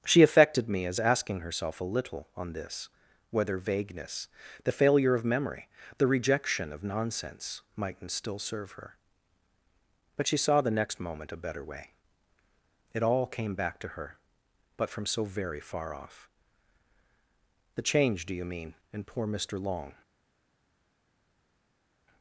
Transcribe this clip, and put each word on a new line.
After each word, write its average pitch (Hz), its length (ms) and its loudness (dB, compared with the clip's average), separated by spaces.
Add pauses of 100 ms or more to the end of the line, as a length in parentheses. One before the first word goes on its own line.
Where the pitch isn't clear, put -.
She - 180 10
affected 147 440 6
me 95 180 0
as 90 140 -2
asking 113 440 2
herself 85 400 -6
a 92 100 -4
little, 101 460 -4
on 90 160 -6
this, - 360 -10 (420)
whether 104 260 0
vagueness, 98 720 -4 (360)
the 127 80 2
failure 139 420 6
of 117 120 0
memory, 120 420 -2 (300)
the 139 100 4
rejection 127 640 2
of 76 120 -10
nonsense, 104 800 -6 (140)
mightn't 95 360 -6
still 104 280 -6
serve 104 340 -8
her. - 240 -18 (1160)
But 147 120 -2
she 147 100 0
saw 147 240 4
the 123 100 2
next 110 280 0
moment 80 320 -8
a 85 60 -8
better 82 260 -8
way. 73 320 -14 (1000)
It 113 100 0
all 123 220 4
came 110 280 -4
back 90 260 -4
to 80 100 -8
her, - 280 -12 (600)
but 110 120 -2
from 107 160 -8
so - 180 -2
very 95 360 -6
far 80 340 -8
off. - 360 -16 (1400)
"The - 80 -4
change, 117 440 2
do 95 80 -6
you 90 120 -4
mean, 82 300 -8 (180)
in 104 100 -8
poor 113 220 -4
Mister 104 320 -4
Long?" 90 380 -6 (2250)